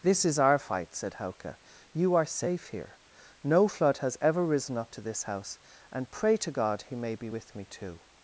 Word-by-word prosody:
"This 185 +1 +4
is 155 -3 +2
our 140 +1 +7
fight!" 95 - -6
said - - -6
Hauke, - - -9 0.4
"you 180 +2 +3
are 165 -2 +5
safe 175 +2 -3
here; - - -11 0.4
no 175 +8 +6
flood 155 -8 +2
has 130 -3 -3
ever 165 +4 +3
risen 135 -5 -1
up 115 0 -6
to - - -13
this 110 -1 -4
house. 100 -2 -7 0.3
And 130 0 -7
pray 220 0 +3
to 165 - -3
God 110 -6 -1
He 130 - -12
may 115 -2 -5
be 115 -1 -10
with 115 0 -10
me 100 - -11
too!" 95 -4 -13
135 Hz, 210 wpm, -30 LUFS, 110-170 Hz, 0.4 s, our